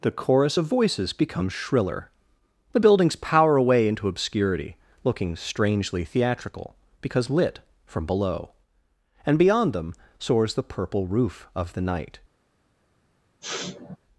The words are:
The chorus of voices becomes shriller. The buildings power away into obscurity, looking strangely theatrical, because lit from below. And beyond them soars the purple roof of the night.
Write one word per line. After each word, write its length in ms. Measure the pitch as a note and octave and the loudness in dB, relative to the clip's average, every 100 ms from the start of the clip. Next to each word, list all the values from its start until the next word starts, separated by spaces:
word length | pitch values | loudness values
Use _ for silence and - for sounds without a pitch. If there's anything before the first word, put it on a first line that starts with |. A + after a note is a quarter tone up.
The 100 | A#2 | -4
chorus 460 | - - C3 C#3+ F3+ | -4 2 2 4 0
of 100 | D#3+ | 0
voices 460 | B3+ A3 - F#2 | 0 0 0 -6
becomes 400 | - D#3 - F#2+ | -2 -4 -2 -4
shriller. 580 | - - B2+ F#2+ - - _ _ _ _ _ _ | -6 0 0 0 -6 -12 _ _ _ _ _ _
The 80 | A#3+ | 4
buildings 400 | G#3+ G3+ E3+ - | 6 6 4 0
power 400 | - D#3+ D#3+ C#3 | 0 4 6 4
away 320 | B2 B2 A2 | 6 4 4
into 200 | G#2+ G2+ | 0 -4
obscurity, 680 | E2+ - G#2+ G2 F2 - - _ _ | -4 -4 0 0 0 -6 -14 _ _
looking 320 | C3 - F#2 E2 | -4 -2 -4 -4
strangely 680 | - - G#2 G#2 G2 F2+ | -8 0 2 2 0 -4
theatrical, 720 | E2+ B2+ A#2+ A#2+ - - - _ _ _ | -2 0 0 -2 -8 -12 -16 _ _ _
because 300 | C3+ C3 A#2+ | -4 -2 0
lit 300 | D3 E3+ - _ _ | 0 0 -4 _ _
from 200 | _ - | _ -8
below. 480 | D#2+ F#2+ G2 F2 E2+ _ _ _ _ _ _ _ | -2 -2 -2 -4 -10 _ _ _ _ _ _ _
And 140 | - D#3 | -2 4
beyond 340 | F#3 A3+ G3+ | 4 4 0
them 220 | F#2+ E2 - - _ | -2 -8 -12 -20 _
soars 360 | - A#2 A2 | -2 0 0
the 80 | - | -4
purple 440 | - - F#2 G#2 F#2 | -8 -8 -4 -4 -2
roof 400 | G#2 A2+ - - | 0 -2 -4 -12
of 200 | - F2 | -8 -8
the 60 | - | -4
night. 380 | F#2 F2 - - _ _ _ _ _ _ _ _ _ _ _ _ - - - - - - _ | -4 -4 -8 -18 _ _ _ _ _ _ _ _ _ _ _ _ -12 -10 -10 -14 -18 -20 _